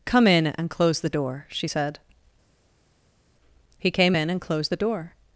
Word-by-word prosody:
"Come 245 -1 +5
in, 170 -6 +6
and 165 +3 -4
close 165 0 +1
the 160 - -2
door," 140 -1 -5
she 165 - -4
said. 150 -2 -3 1.8
He 185 - +1
came 180 0 +4
in 160 +1 0
and 180 0 -3
closed 155 -2 -3
the 180 - -1
door. 205 -4 -4
165 Hz, 170 wpm, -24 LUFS, 155-180 Hz, 1.8 s, in